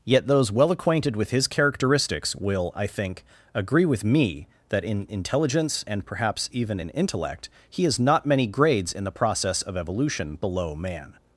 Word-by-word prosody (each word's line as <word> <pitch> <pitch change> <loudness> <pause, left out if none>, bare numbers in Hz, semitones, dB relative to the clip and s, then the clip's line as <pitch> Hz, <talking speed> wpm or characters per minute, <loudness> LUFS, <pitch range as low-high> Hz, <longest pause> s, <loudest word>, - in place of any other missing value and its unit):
Yet 130 +2 +4
those 135 -5 +4
well 140 - +5
acquainted 160 -7 +1
with 105 -1 -2
his 130 +1 +3
characteristics 145 -1 +2
will, 95 -3 -2
I 100 - -3
think, 100 -2 -6 0.3
agree 135 - +3
with 130 - 0
me 110 - +2 0.2
that 100 -2 0
in 100 -3 -4
intelligence 140 - 0
and 105 -3 -5
perhaps 105 0 -2
even 110 -6 -3
in - - -8
intellect 180 +7 -4 0.2
he - - -2
is 155 -7 +3
not 145 +5 +4
many 135 -3 +3
grades 105 - +2
in 100 - -8
the 95 - -5
process 100 -5 0
of 100 -2 -10
evolution 90 - -3
below 90 -6 -4
man. 85 -4 -9
110 Hz, 175 wpm, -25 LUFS, 95-140 Hz, 0.3 s, well